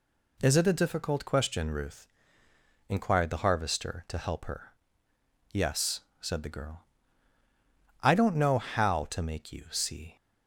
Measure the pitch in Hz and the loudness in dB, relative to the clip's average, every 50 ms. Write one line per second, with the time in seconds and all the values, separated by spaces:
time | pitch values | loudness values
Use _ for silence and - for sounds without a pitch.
0 | _ _ _ _ _ _ _ _ - 135 135 165 170 202 175 - 175 160 - 160 | _ _ _ _ _ _ _ _ 2 4 4 6 4 4 2 2 0 0 0 -4
1 | - - 147 139 - - - 135 120 - - 87 78 78 76 73 71 69 - - | -2 -2 -2 -4 -2 0 0 0 2 0 -2 -2 -2 -2 -2 -4 -6 -6 -10 -16
2 | - _ _ _ _ _ _ _ _ _ _ _ _ _ _ _ _ _ 98 92 | -20 _ _ _ _ _ _ _ _ _ _ _ _ _ _ _ _ _ -4 -4
3 | - - 98 90 85 78 80 76 - 98 90 80 80 80 - - - 85 85 85 | 0 2 2 2 2 0 -2 0 2 2 2 2 0 -4 -4 -4 -6 -8 -8 -10
4 | - - - 85 - - 82 - - - - - - - _ _ _ _ _ _ | -10 -8 -8 -6 -4 -4 -6 -6 -6 -10 -10 -10 -12 -20 _ _ _ _ _ _
5 | _ _ _ _ _ _ _ _ _ _ - 101 90 71 76 - - - - - | _ _ _ _ _ _ _ _ _ _ -2 0 0 0 0 -2 -2 -2 -4 -6
6 | _ _ _ _ - - 85 80 76 76 - - 71 76 80 85 _ _ _ _ | _ _ _ _ -6 -6 -6 -4 -6 -8 -10 -10 -10 -10 -12 -16 _ _ _ _
7 | _ _ _ _ _ _ _ _ _ _ _ _ _ _ _ _ _ _ _ _ | _ _ _ _ _ _ _ _ _ _ _ _ _ _ _ _ _ _ _ _
8 | - 127 160 202 233 220 170 151 147 143 135 117 - - - 117 107 101 90 78 | 4 6 6 6 4 4 4 4 4 4 4 2 0 -2 0 2 2 4 4 2
9 | 73 - - - 85 80 80 78 _ - - 69 67 - - - - - - 80 | -2 -4 -4 -4 -4 -4 -4 -8 _ -12 -14 -14 -14 -8 -4 -4 -4 -4 -6 -12
10 | 78 82 - _ _ _ _ _ _ | -14 -16 -20 _ _ _ _ _ _